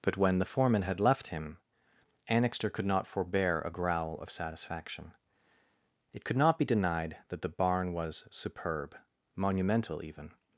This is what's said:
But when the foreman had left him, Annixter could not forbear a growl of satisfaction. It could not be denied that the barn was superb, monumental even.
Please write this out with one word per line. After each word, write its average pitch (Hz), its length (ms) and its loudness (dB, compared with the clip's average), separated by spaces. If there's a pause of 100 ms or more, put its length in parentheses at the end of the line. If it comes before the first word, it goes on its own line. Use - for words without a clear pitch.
But 95 160 0
when 95 220 4
the 92 60 2
foreman 123 360 2
had 92 180 -2
left 120 280 4
him, 78 320 -8 (680)
Annixter 117 420 2
could 98 160 -4
not 98 220 2
forbear 90 540 0
a 85 100 -6
growl 85 520 -2
of - 100 -10
satisfaction. 82 840 -8 (1000)
It - 120 -14
could 120 120 -2
not 156 220 4
be 160 60 2
denied 85 520 2 (120)
that 85 120 -8
the 90 80 -4
barn 90 440 0
was 82 380 -4
superb, 78 640 -6 (400)
monumental 95 680 0
even. 78 280 -12 (260)